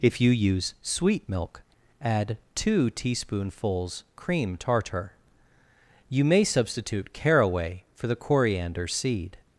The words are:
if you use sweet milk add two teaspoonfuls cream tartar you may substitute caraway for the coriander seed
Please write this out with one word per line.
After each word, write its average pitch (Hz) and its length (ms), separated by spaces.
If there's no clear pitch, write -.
if 120 180
you 123 120
use 98 500
sweet - 480
milk 92 320
add 110 380
two 190 340
teaspoonfuls 98 1120
cream 127 400
tartar 95 560
you 131 140
may 180 220
substitute 110 680
caraway 92 680
for 117 120
the 120 80
coriander 90 720
seed 101 480